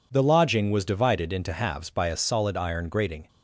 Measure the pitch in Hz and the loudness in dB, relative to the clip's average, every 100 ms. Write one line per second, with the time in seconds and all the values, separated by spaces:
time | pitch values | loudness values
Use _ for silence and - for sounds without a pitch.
0 | _ 135 135 160 170 113 104 104 92 98 | _ 2 4 4 4 2 2 0 0 0
1 | 127 98 82 92 87 82 104 73 80 - | 2 2 -2 -4 -4 -4 -4 -4 -6 -2
2 | 87 80 - 117 104 92 87 85 85 104 | -2 -2 -2 0 0 -2 -2 -4 -2 -2
3 | 101 78 78 _ | -2 -4 -16 _